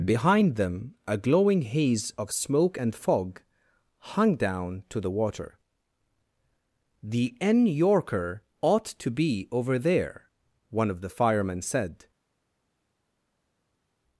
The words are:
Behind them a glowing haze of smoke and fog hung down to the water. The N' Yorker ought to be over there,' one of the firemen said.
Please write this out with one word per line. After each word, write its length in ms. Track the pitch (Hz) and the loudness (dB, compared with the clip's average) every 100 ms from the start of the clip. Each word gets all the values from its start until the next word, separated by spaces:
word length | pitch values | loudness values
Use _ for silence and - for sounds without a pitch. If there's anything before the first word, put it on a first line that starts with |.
Behind 500 | 90 113 143 208 196 | 0 2 4 4 4
them 400 | 110 92 90 120 - - | 2 -2 -2 -10 -14 -4
a 100 | 104 | -2
glowing 460 | 120 170 202 190 | 2 4 4 2
haze 480 | 113 143 143 113 - | 0 0 2 0 -2
of 200 | - 104 | -8 -6
smoke 460 | - - 143 180 139 | -6 0 2 2 0
and 160 | 120 | -4
fog 480 | - - 131 92 - _ _ _ _ _ _ - | -2 0 0 -2 -10 _ _ _ _ _ _ -6
hung 220 | - 220 143 | 0 2 2
down 480 | 101 92 90 92 - | -2 -2 -6 -8 -8
to 120 | 113 | -6
the 100 | 95 | -2
water. 460 | 98 110 - - _ _ _ _ _ _ _ _ _ _ _ _ _ _ _ | -2 -2 -4 -14 _ _ _ _ _ _ _ _ _ _ _ _ _ _ _
The 320 | 107 117 123 - | -4 -2 -2 0
N' 240 | 196 240 233 | 2 4 4
Yorker 800 | 147 180 202 - 101 87 92 _ _ | 2 4 2 0 -4 -4 -8 _ _
ought 240 | 151 214 - | 0 0 -2
to 240 | - 139 | -8 -6
be 380 | 120 160 104 95 | -2 0 -2 -2
over 260 | 120 123 127 | -4 -2 0
there,' 480 | 156 175 85 - _ _ _ _ _ | 2 0 -2 -8 _ _ _ _ _
one 200 | 107 110 | -2 -2
of 120 | 90 | -2
the 80 | 92 | -8
firemen 520 | - 117 107 98 92 | 0 2 2 -2 -4
said. 440 | - 135 92 - - _ _ _ _ _ _ _ _ _ _ _ _ _ _ _ _ _ _ _ _ | -4 -4 -4 -10 -20 _ _ _ _ _ _ _ _ _ _ _ _ _ _ _ _ _ _ _ _